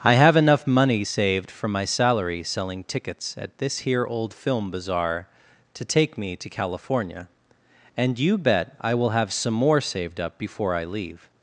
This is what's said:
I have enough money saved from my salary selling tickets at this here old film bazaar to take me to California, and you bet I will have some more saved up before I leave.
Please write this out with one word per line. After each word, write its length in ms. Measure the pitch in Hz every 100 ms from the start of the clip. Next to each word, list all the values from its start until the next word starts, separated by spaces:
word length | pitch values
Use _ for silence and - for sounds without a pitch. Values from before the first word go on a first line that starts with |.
I 100 | 120
have 220 | 120 156
enough 300 | 160 151 147
money 380 | - 127 135 110
saved 500 | 101 - 98 95 90
from 220 | - 110
my 120 | 98
salary 600 | 98 - 123 117 90 85
selling 400 | 82 - 95 92
tickets 500 | - 135 - 85 - -
at 220 | - _
this 200 | 135 -
here 280 | 131 123 113
old 260 | 117 113
film 380 | - 139 123 98
bazaar 560 | 90 90 87 85 85 92 _ _ _ _
to 100 | -
take 320 | 123 156 156 -
me 200 | 98 90
to 120 | -
California, 800 | - 95 90 - 131 95 87 90 _ _ _ _ _ _ -
and 200 | 127 120
you 220 | 156 214
bet 380 | 135 95 82 -
I 140 | 113
will 160 | 120 120
have 220 | 113 107
some 220 | - 120
more 260 | 113 139 151
saved 400 | - 98 85 85
up 180 | 85 _
before 340 | 107 - 101
I 120 | 87
leave. 440 | 85 104 85 85 _ _